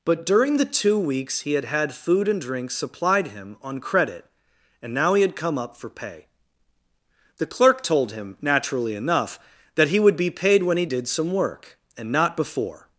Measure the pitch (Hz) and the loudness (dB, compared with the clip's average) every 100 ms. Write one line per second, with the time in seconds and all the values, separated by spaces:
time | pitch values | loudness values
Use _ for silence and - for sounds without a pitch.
0 | - 165 165 208 277 294 - - 208 214 | 2 0 4 2 4 0 0 0 2 2
1 | 165 135 135 - 147 147 120 151 151 - | 0 -2 -4 -8 -2 -2 -2 -2 -4 -4
2 | - 190 202 208 123 127 127 - 127 - | 0 2 2 -2 -4 -6 -6 -8 -10 -4
3 | 175 196 175 104 98 104 135 135 - 185 | 0 0 0 -10 -16 -14 -10 -10 0 2
4 | 131 85 _ _ _ _ _ _ 120 123 | 2 -4 _ _ _ _ _ _ -8 0
5 | 165 202 196 - 165 139 120 - 117 - | 2 4 2 0 -4 -4 -6 -10 -16 -12
6 | 110 80 _ _ _ _ _ _ _ _ | -12 -12 _ _ _ _ _ _ _ _
7 | _ _ _ _ 156 - 254 262 - 156 | _ _ _ _ -8 4 4 4 2 2
8 | 120 110 101 98 143 143 - 131 117 104 | 2 -4 -10 -6 0 0 0 -2 -2 -2
9 | 135 165 104 - - _ _ - 147 202 | 0 0 0 -10 -20 _ _ 2 4 6
10 | 208 165 180 175 190 202 180 175 170 127 | 4 4 -4 0 2 4 4 0 0 -4
11 | 123 - 160 190 131 76 - _ _ - | -4 -4 -2 0 -2 -4 -20 _ _ -12
12 | 110 143 165 - 147 - 101 76 _ | -2 0 0 0 -4 -4 -6 -8 _